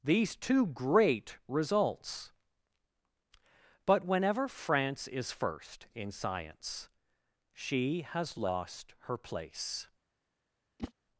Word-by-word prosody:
These 175 - +4
two 260 0 +4
great 130 - +4
results; 155 - 0 1.5
but 195 -1 +6
whenever 195 +8 +2
France 140 - 0
is 125 -3 -4
first - - -5
in 100 -3 -7
science 95 -5 -6 0.7
she 140 +6 0
has 170 -3 -4
lost 90 -4 -4
her - - -5
place. - - -6
150 Hz, 85 wpm, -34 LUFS, 120-195 Hz, 1.5 s, but